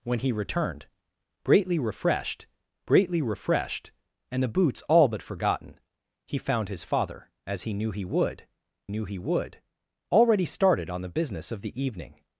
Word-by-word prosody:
When 120 -1 -1
he 130 +1 0
returned, 105 -3 -3 0.6
greatly 185 -3 +4
refreshed 115 -8 -2 0.4
greatly 175 -3 +4
refreshed, 115 -8 -2 0.4
and 130 0 0
the 130 - +1
boots 155 +2 +1
all 160 -2 +8
but 110 -5 -6
forgotten, - - -3 0.5
he - - -4
found 110 -4 -1
his 95 -5 -1
father, - - -3 0.2
as 100 -2 0
he 110 -3 -4
knew 110 +1 -2
he 100 -1 -5
would - - -2 0.4
knew 105 +1 -4
he 95 0 -7
would, - - -3 0.5
already 220 -3 +6
started 190 - +3
on 90 0 -5
the 90 - -6
business 100 - -1
of 105 -4 -6
the 130 - -6
evening. 105 - -6
115 Hz, 160 wpm, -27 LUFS, 100-160 Hz, 0.6 s, all